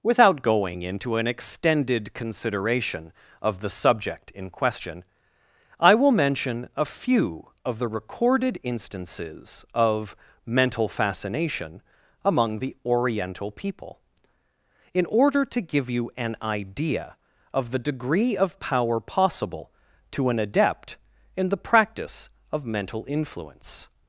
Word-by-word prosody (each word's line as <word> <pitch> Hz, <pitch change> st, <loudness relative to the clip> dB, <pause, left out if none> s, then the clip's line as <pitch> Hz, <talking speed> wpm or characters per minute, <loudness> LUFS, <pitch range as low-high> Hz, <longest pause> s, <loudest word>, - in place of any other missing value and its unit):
Without 225 Hz, -, +7 dB
going 100 Hz, -7 st, +1 dB
into 100 Hz, +6 st, -3 dB
an 115 Hz, +1 st, +1 dB
extended 125 Hz, -2 st, 0 dB
consideration 110 Hz, -6 st, -2 dB, 0.3 s
of 105 Hz, -3 st, -2 dB
the 105 Hz, -, -3 dB
subject 110 Hz, +1 st, +1 dB
in 95 Hz, -1 st, -11 dB
question 90 Hz, 0 st, -3 dB, 0.7 s
I 175 Hz, +3 st, +10 dB
will 275 Hz, +6 st, +6 dB
mention 140 Hz, -, +1 dB
a 150 Hz, -, +1 dB
few 185 Hz, -, 0 dB
of 120 Hz, -3 st, -3 dB
the 120 Hz, +1 st, -1 dB
recorded 240 Hz, -, 0 dB
instances 95 Hz, -9 st, -8 dB
of 110 Hz, -3 st, +2 dB, 0.3 s
Mental 120 Hz, -2 st, +2 dB
Fascination 100 Hz, -, -3 dB, 0.4 s
among 110 Hz, -2 st, +3 dB
the 130 Hz, +3 st, -6 dB
Oriental 105 Hz, -5 st, -1 dB
people, 195 Hz, -, -9 dB, 0.9 s
in 180 Hz, -1 st, +3 dB
order 275 Hz, -, +4 dB
to 245 Hz, 0 st, -3 dB
give 145 Hz, -6 st, -1 dB
you 120 Hz, -1 st, -2 dB
an 115 Hz, -2 st, -3 dB
idea 110 Hz, +7 st, -3 dB, 0.4 s
of 125 Hz, -3 st, -2 dB
the 130 Hz, -, +1 dB
degree 145 Hz, -, 0 dB
of 190 Hz, -3 st, +1 dB
power 120 Hz, -3 st, 0 dB
possible 190 Hz, -2 st, -1 dB, 0.4 s
to 130 Hz, -3 st, +1 dB
an 115 Hz, -2 st, 0 dB
adept 105 Hz, -1 st, +1 dB, 0.4 s
in 185 Hz, 0 st, 0 dB
the 200 Hz, -3 st, -2 dB
practice 225 Hz, -1 st, +3 dB, 0.2 s
of 145 Hz, -, -3 dB
Mental 110 Hz, 0 st, -4 dB
Influence. 130 Hz, -, -6 dB
120 Hz, 120 wpm, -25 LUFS, 105-155 Hz, 0.9 s, I